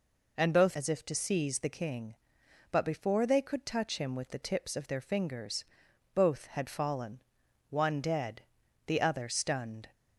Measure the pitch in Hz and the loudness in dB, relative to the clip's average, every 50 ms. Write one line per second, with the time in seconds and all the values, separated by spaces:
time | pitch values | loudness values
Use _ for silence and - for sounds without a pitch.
0 | _ _ _ _ _ _ _ - 160 165 156 175 185 185 - 151 139 - 156 - | _ _ _ _ _ _ _ 2 2 6 8 8 6 6 4 -2 -2 -2 -2 -2
1 | - - 156 - - - 202 175 151 139 127 - - 143 - - 175 156 131 120 | -2 -6 -6 -4 0 0 0 2 2 0 -2 -2 -4 -4 -4 -4 -6 -4 -4 -6
2 | 113 110 110 _ _ _ _ _ _ _ - - - _ - 170 170 160 156 - | -8 -10 -14 _ _ _ _ _ _ _ -20 -20 -12 _ 0 0 2 0 -4 -2
3 | - 196 196 214 240 233 269 277 269 - 285 262 _ - - 233 214 - - - | 0 0 2 2 4 4 4 2 2 0 -6 -6 _ -4 -2 -2 -2 -2 -4 -4
4 | 151 131 127 127 127 _ - 143 - - 190 - _ - - 156 143 - 139 131 | -4 -4 -4 -6 -6 _ -8 -8 -4 -2 -2 -2 _ -4 -8 -8 -6 -4 -6 -6
5 | - - 202 202 190 151 131 120 107 104 - - - _ _ _ _ _ _ _ | -4 -2 -2 -2 0 -2 -4 -8 -8 -6 -6 -8 -8 _ _ _ _ _ _ _
6 | _ _ _ 196 190 170 139 - - - - 147 131 - - - 151 147 147 131 | _ _ _ 6 6 6 4 0 -10 -8 -6 -6 -4 -4 -2 -2 -2 -2 -2 -4
7 | 120 107 110 131 _ _ _ _ _ _ _ _ _ _ 143 147 151 156 156 143 | -6 -8 -10 -16 _ _ _ _ _ _ _ _ _ _ 0 0 2 2 2 0
8 | 127 160 165 151 127 110 107 - - _ _ _ _ _ _ _ _ - 160 147 | 0 0 0 0 -2 -4 -8 -12 -20 _ _ _ _ _ _ _ _ -2 0 2
9 | - 160 156 135 120 117 - - - - 143 131 120 113 110 110 110 - _ _ | 2 2 2 0 -6 -4 -4 -2 -2 0 -2 -2 -4 -8 -10 -12 -14 -16 _ _
10 | _ _ _ | _ _ _